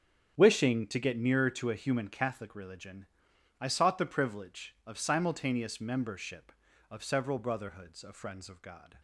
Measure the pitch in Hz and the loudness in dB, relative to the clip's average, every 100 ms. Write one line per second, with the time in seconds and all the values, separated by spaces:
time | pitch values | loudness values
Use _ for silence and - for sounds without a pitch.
0 | _ _ _ - 208 - 135 117 107 127 | _ _ _ 8 8 8 4 4 0 -2
1 | 131 117 123 131 131 - 123 107 135 120 | 0 2 4 4 2 0 -4 -2 0 0
2 | 104 - 131 - 107 104 92 92 95 95 | -2 -2 -2 -2 -12 -12 -12 -12 -14 -16
3 | 98 _ _ _ _ _ 131 - 175 185 | -18 _ _ _ _ _ -4 4 4 4
4 | 170 - 131 104 92 - - _ - 110 | -2 2 0 -2 -12 -14 -16 _ -16 -6
5 | - 156 175 139 135 123 110 - 110 127 | 0 2 0 0 -2 -2 -2 -6 -4 -2
6 | 113 95 - 85 - _ _ _ _ 107 | -2 -6 -10 -12 -18 _ _ _ _ -14
7 | - 139 131 131 117 110 101 95 85 82 | -2 -2 0 -4 -2 -4 -6 -12 -18 -18
8 | 101 - 107 95 92 90 95 85 73 - | -18 -12 -12 -10 -14 -16 -16 -18 -20 -20